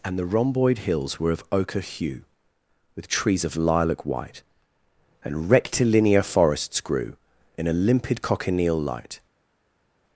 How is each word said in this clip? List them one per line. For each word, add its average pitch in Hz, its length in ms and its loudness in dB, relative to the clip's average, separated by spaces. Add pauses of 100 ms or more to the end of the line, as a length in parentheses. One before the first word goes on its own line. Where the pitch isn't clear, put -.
And 92 140 -4
the 90 80 -2
rhomboid 127 540 2
hills 78 400 -2
were 82 120 0
of 80 200 -4
ochre 98 280 0
hue 71 420 -8 (760)
With 85 120 -12
trees 95 380 0
of 80 120 -6
lilac 82 480 0
white, 65 380 -6 (800)
And 78 260 -6
rectilinear 110 760 4
forests - 580 2
grew 64 320 -4 (440)
In 82 100 -2
a 82 40 0
limpid 117 500 0
cochineal 90 580 0
light. 64 400 -8 (960)